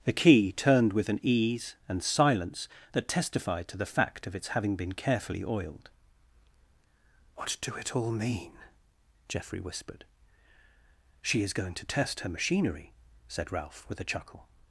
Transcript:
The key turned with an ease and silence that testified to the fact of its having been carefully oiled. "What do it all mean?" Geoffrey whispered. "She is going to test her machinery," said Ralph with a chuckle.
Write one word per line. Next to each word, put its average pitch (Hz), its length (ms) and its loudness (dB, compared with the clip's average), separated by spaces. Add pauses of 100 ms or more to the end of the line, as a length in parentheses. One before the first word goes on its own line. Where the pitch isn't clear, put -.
The 117 100 0
key 110 380 8
turned 120 420 6
with 104 160 2
an 107 120 0
ease 117 540 0 (120)
and 90 160 -2
silence 117 640 2 (260)
that 120 140 -2
testified 92 600 -2
to - 100 -12
the 101 80 -2
fact - 400 -2
of 92 100 -8
its - 140 -8
having 104 260 0
been 90 180 -6
carefully - 500 -2
oiled. 87 460 -6 (1500)
"What - 260 -6
do - 140 -6
it - 200 -8
all 117 160 0
mean?" 113 460 -2 (680)
Geoffrey - 320 -6
whispered. - 460 -12 (1160)
"She 110 220 0
is 98 100 -2
going 92 220 -4
to - 100 -12
test - 360 -4
her - 80 -6
machinery," 107 640 -2 (340)
said - 240 -6
Ralph 76 360 -8
with - 140 -10
a - 20 -8
chuckle. - 440 -10 (220)